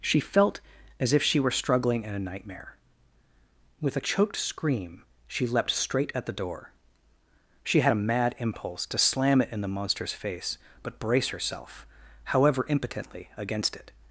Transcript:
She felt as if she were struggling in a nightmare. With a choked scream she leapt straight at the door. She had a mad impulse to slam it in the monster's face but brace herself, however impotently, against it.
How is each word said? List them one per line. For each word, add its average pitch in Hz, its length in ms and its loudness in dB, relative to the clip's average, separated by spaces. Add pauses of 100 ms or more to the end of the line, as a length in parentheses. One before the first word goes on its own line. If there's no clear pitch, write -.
She - 180 2
felt 202 400 2 (400)
as 127 140 4
if 143 100 4
she - 160 2
were 131 120 2
struggling 123 520 2
in 107 100 -6
a 101 60 -4
nightmare. 95 580 -8 (1000)
With 143 160 0
a 139 60 0
choked - 360 0
scream 95 680 -4 (240)
she - 180 -2
leapt 117 240 2
straight - 460 -2
at 123 100 -4
the 117 60 -4
door. 90 400 -6 (920)
She 151 180 4
had 127 120 4
a 117 40 4
mad 117 420 0
impulse 104 500 -6
to - 100 -4
slam 135 440 4
it 117 100 0
in 107 100 -4
the 101 60 -2
monster's 98 460 -4
face - 440 -6 (260)
but - 160 -8
brace 120 300 2
herself, - 560 -10 (400)
however 135 440 4
impotently, 107 680 -4
against 104 400 -4
it. - 160 -18 (200)